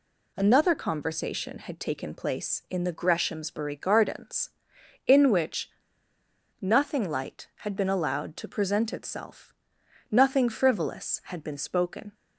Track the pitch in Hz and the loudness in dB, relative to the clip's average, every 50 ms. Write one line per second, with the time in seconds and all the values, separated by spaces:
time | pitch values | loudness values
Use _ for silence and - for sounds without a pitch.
0 | _ _ _ _ _ _ _ - 196 202 226 285 302 370 339 339 - - 160 151 | _ _ _ _ _ _ _ 2 4 6 6 6 6 4 0 0 -2 -4 -4 -2
1 | - 160 156 - 165 - - - - - - - - - 165 _ - - 151 - | -4 -4 -4 -2 -4 -4 -6 -6 -8 -8 -10 -10 -10 -12 -10 _ -4 -4 -4 -4
2 | - - - - - 151 131 135 - - - - _ _ - 180 175 180 160 - | -6 -10 -8 -6 -4 -4 -4 -2 -2 -4 -4 -4 _ _ -4 -2 -2 -2 -4 0
3 | - 180 170 165 - - 160 160 151 - _ - 147 147 147 147 - 185 208 226 | 2 2 2 2 0 -4 -4 -6 -8 -8 _ -6 -6 -6 -6 -4 0 4 4 4
4 | 220 - - - - _ - - - - _ _ _ _ _ - - - _ _ | 4 2 0 -8 -10 _ -4 -4 -4 -4 _ _ _ _ _ -20 -20 -20 _ _
5 | _ - 269 285 285 269 214 175 156 - - - - _ _ _ _ _ _ _ | _ 6 6 8 8 6 4 2 2 0 -6 -8 -10 _ _ _ _ _ _ _
6 | _ _ _ _ _ _ _ _ _ _ _ _ 202 185 214 254 285 - - 269 | _ _ _ _ _ _ _ _ _ _ _ _ -2 2 2 2 2 2 -2 -2
7 | 208 170 151 131 135 - _ - - _ _ _ - 208 196 196 190 185 196 190 | -2 -2 -2 -4 -4 -6 _ -16 -20 _ _ _ -8 -6 -2 0 0 0 0 0
8 | 160 139 135 147 151 170 156 - - - - 220 202 180 202 214 226 214 208 - | 0 0 -2 -2 -4 -6 -8 -10 -12 -8 -2 -2 0 0 2 0 0 -2 -4 -6
9 | - - - - - - - - - _ _ _ _ _ _ _ _ _ _ - | -4 -4 -4 -4 -6 -10 -16 -20 -20 _ _ _ _ _ _ _ _ _ _ -20
10 | _ _ 208 226 269 262 - 277 247 233 - - 269 262 233 185 160 127 - 185 | _ _ 4 4 4 4 4 2 2 2 0 2 2 2 2 2 -2 -4 -4 -6
11 | - - - - _ - 190 165 - 160 143 143 - - - 180 180 175 - - | -6 -6 -6 -6 _ -10 -10 -8 -6 -8 -6 -6 -6 -2 0 0 0 0 -4 -12
12 | - 208 _ _ _ _ _ | -12 -14 _ _ _ _ _